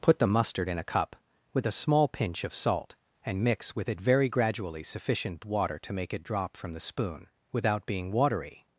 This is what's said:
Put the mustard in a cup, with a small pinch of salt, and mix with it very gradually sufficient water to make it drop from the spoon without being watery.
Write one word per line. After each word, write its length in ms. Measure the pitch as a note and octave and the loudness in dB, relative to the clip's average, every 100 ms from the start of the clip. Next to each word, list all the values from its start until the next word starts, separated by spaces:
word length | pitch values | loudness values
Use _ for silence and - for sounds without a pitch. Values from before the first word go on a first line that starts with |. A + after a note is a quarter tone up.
Put 160 | - - | 6 6
the 80 | |
mustard 420 | G#2 A2 A2+ - F2+ | 6 4 2 0 -2
in 120 | E2+ | -2
a 100 | - | 0
cup, 260 | G2 D#2+ - _ _ _ | 0 -2 -8 _ _ _
with 140 | C#3 A#2 | -2 0
a 100 | - | 0
small 300 | - D3+ D3 | 2 4 4
pinch 360 | - G2+ E2 | 0 -4 -2
of 120 | F#2 | -6
salt, 400 | - A#2 F2+ - - _ _ | 0 0 0 -4 -20 _ _
and 200 | - F#2+ | -6 0
mix 320 | A#2+ A2 - | 2 2 -2
with 120 | - G2+ | -4 -4
it 140 | F#2 | 0
very 280 | G2+ C3+ C3+ | 2 4 4
gradually 520 | B2+ A2 A2 F2+ D#2+ | 2 0 0 -6 -6
sufficient 600 | D#2 - - A#2+ G2+ E2 | -8 -6 -2 -2 -2 -8
water 340 | G#2 G#2 F2+ D2+ | -4 0 0 -4
to 140 | - | -6
make 200 | F#2+ F2+ | -4 -4
it 100 | G2 | -6
drop 320 | - G#2 F#2 | -4 -4 -4
from 160 | - F2+ | -6 -10
the 80 | D#2+ | -6
spoon 480 | - - G#2 D2+ - _ _ | -6 -4 -4 -6 -16 _ _
without 340 | B2 G#2+ G#2 | 0 0 0
being 240 | - G2 F2+ | -2 -6 -2
watery. 520 | G#2+ C#3 G2+ C#2+ - _ | 0 2 0 -6 -14 _